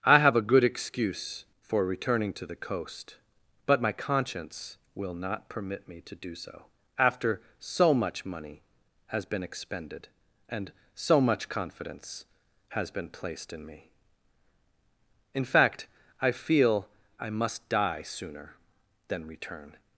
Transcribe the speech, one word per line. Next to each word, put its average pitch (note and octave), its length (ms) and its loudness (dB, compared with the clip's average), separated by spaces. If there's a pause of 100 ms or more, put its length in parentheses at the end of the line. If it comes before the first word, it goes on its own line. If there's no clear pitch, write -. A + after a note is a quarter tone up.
I C#3+ 140 8
have D3 180 8
a A#2 60 6
good A#2 240 6
excuse - 800 -2 (180)
for G#2 240 0
returning G#2 480 -2
to - 120 -8
the E2+ 100 -10
coast, - 640 -8 (480)
but C3+ 160 4
my A2+ 100 2
conscience - 840 -4 (180)
will F#2+ 180 -6
not F#2 360 -6
permit G2 400 -8
me E2+ 160 -14
to - 100 -12
do E2+ 200 -10
so, - 320 -16 (300)
after B2 440 2 (180)
so E3+ 340 2
much A2 320 -2
money D2+ 380 -10 (440)
has G#2+ 180 -4
been F#2+ 180 -4
expended, D#2+ 640 -10 (400)
and G2+ 240 -8 (240)
so - 240 6
much A#2+ 300 4
confidence D#2+ 760 -8 (460)
has G2+ 220 -4
been F2 180 -6
placed - 420 -10
in D#2 140 -12
me. D#2 260 -18 (1400)
In C3+ 80 0
fact, - 440 2 (340)
I C3 100 4
feel A#2+ 560 4 (320)
I A2+ 100 -6
must A2 380 -4
die F#2 340 0
sooner D2+ 540 -12 (540)
than E2+ 180 -4
return. D#2 480 -14 (220)